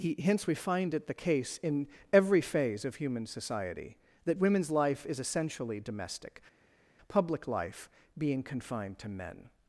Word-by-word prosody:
he 170 -3 0
Hence 200 +4 +3
we 165 - +3
find 180 0 0
it 155 - -2
the - - -3
case 145 -8 0
in 145 -4 0 0.2
every 195 -2 +9
phase 130 - 0
of 130 -5 -4
human 120 -4 -3
society - - -6 0.3
that 165 +1 +1
women's 195 -3 +4
life 145 -2 +3
is 150 -4 -4
essentially 130 -6 -2
domestic, 105 -5 -8 0.7
public 170 -7 +1
life - - -4 0.3
being 140 -4 0
confined 115 -8 -6
to 110 - -11
men. 95 -4 -10
145 Hz, 155 wpm, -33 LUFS, 120-170 Hz, 0.7 s, every